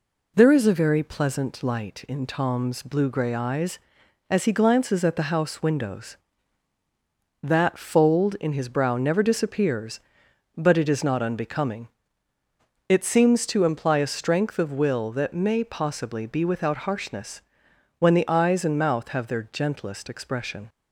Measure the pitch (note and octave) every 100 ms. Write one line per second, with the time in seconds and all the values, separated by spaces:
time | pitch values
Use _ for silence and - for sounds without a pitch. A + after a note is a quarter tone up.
0 | _ _ _ F#3+ B3 D4 A3 E3+ D#3 D3+
1 | D#3 - C#3+ C3+ C3+ - C3 A#2 G#2 -
2 | - C#3+ B2+ - C3 B2 B2 B2 B2+ C#3+
3 | C#3 C3 A#2+ A#2+ A#2+ C#3+ F3+ - _ _
4 | _ _ _ F#3 A#3 G3+ A3 B3 B3 F#3
5 | F3 E3 D3 E3 D3+ - D#3+ D#3 G#2+ G2
6 | - - _ _ _ _ _ _ _ _
7 | _ _ _ _ C#3+ D#3+ F3 - - E3+
8 | D#3 E3 G3+ G3+ D#3 C#3 B2 C#3 C3 A#2+
9 | C3+ E3+ G#3+ A3+ G#3 - G3 A#2 A2 -
10 | _ _ _ _ _ - E3 E3 D3+ C#3+
11 | D3+ B2+ A#2 A2+ A2+ - C#3 A2 A#2 _
12 | _ _ _ _ _ _ _ _ _ F#3+
13 | - A#3 A#3+ A#3 - G#3+ E3+ D#3 E3 D3+
14 | C#3+ - - E3+ G#3+ - D#3+ C#3 D3 B2
15 | A2 A#2+ C#3+ F3 G3 A3+ A3+ - D3+ -
16 | A#2 A2+ A2 D3+ E3+ F3+ D#3 D3 - G3+
17 | - G2+ G2+ - _ _ _ _ _ _
18 | E3+ E3+ - E3 E3+ F#3 E3+ D3 D3+ A#2+
19 | - C3+ A#2 A#2 A2 - D3 C#3+ G2+ G2
20 | - - - B2+ - G#2 A2 _ _